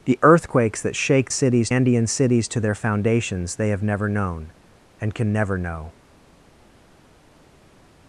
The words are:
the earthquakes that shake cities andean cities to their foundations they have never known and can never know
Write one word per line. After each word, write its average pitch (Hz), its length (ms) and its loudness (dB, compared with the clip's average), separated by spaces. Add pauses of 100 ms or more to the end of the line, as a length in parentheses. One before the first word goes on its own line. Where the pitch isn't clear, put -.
the 131 180 2
earthquakes 139 580 4
that - 140 -4
shake 135 340 0
cities 120 420 0
andean 123 360 2
cities 120 440 0
to 117 100 -4
their 104 140 0
foundations 104 800 -2
they 110 120 -2
have 101 140 -2
never 104 260 -2
known 90 460 -4 (440)
and 107 160 -6
can 104 200 -2
never 101 240 0
know 82 360 -8 (2250)